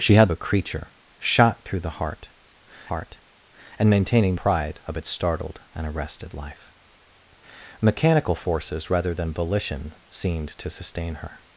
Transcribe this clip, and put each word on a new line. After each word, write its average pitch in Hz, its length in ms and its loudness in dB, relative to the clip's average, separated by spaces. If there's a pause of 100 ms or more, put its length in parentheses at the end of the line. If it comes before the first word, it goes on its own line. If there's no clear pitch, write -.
She - 140 6
had 107 160 8
a - 140 -6
creature - 420 -2 (320)
shot - 440 4
through 90 180 -4
the 85 200 -6
heart 78 280 -6 (640)
heart - 260 -8 (600)
and 107 100 6
maintaining 101 460 4
pride 80 540 -2
of 80 80 -6
its - 120 -6
startled 80 520 -2 (120)
and 80 140 -6
arrested 76 480 -8
life. 73 400 -14 (1040)
Mechanical 139 540 4
forces 80 560 -4
rather 87 240 0
than 82 180 -4
volition 82 640 -4 (160)
seemed 80 380 -4 (100)
to 90 100 -10
sustain 82 480 -6
her. - 260 -14 (140)